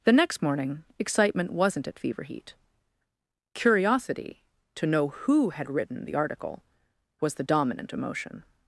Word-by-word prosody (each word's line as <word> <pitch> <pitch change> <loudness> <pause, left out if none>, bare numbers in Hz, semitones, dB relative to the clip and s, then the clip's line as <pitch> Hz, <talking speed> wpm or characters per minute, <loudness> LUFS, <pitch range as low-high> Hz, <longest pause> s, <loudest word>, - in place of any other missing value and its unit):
The 225 - +7
next 320 +8 +6
morning 140 -1 -2
excitement 210 -4 +2
wasn't 180 -6 +1
at - - -10
fever - - -5
heat. - - -14 1.0
Curiosity 230 +2 +2 0.3
to 165 - -2
know 155 -2 +3
who 275 - +3
had 145 -4 -8
written 135 -3 -4
the - - -8
article, 150 0 -3 0.6
was 155 -2 -1
the 135 - -4
dominant 140 -3 0
emotion. - - -6
155 Hz, 140 wpm, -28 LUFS, 145-215 Hz, 1.0 s, The